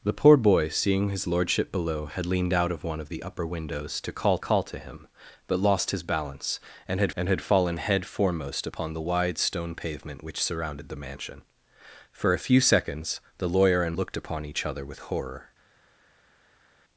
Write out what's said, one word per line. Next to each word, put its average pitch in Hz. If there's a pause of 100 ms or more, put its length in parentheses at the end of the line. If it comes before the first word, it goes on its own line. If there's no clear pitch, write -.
The 101
poor 151
boy, 98
seeing 98
his 98
lordship 90
below, 80
had 85
leaned 90
out 87
of 82
one 80
of 78
the -
upper 87
windows 80
to -
call 95
call 98
to -
him, 80 (380)
but 92
lost 98
his 87
balance, 78 (280)
and 95
had 98
and 90
had 95
fallen 90
head 95
foremost 87
upon 80
the 80
wide 87
stone 85
pavement 76
which 80
surrounded 76
the 76
mansion. 69 (680)
For 92
a 87
few 127
seconds, 82 (160)
the 92
lawyer 92
and 82
looked 82
upon 78
each 73
other 71
with 69
horror. 65 (1500)